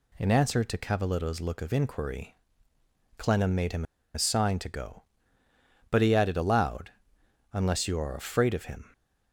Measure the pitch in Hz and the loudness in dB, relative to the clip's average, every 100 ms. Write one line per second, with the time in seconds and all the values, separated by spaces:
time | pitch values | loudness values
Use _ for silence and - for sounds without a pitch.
0 | _ - 98 120 135 123 110 101 - 101 | _ -4 2 4 4 0 -2 -6 -4 -2
1 | 92 90 82 82 85 85 80 131 143 - | 0 -2 -2 -4 -6 -6 -4 -2 -2 -4
2 | 71 65 - _ _ _ _ _ _ _ | -6 -8 -12 _ _ _ _ _ _ _
3 | _ - - 104 95 92 87 85 80 _ | _ -6 0 2 4 2 0 -2 -6 _
4 | _ - - 113 104 92 76 71 58 50 | _ -4 0 2 0 0 -4 -10 -10 -14
5 | _ _ _ _ _ _ _ _ _ 113 | _ _ _ _ _ _ _ _ _ 4
6 | 110 107 101 85 85 113 78 57 - _ | 6 6 4 2 2 2 2 -4 -14 _
7 | _ _ _ _ _ 101 92 87 - 85 | _ _ _ _ _ 0 0 0 -2 -2
8 | 73 65 - - 120 95 - 71 - _ | -4 -6 -2 2 2 0 -8 -14 -16 _
9 | _ _ _ | _ _ _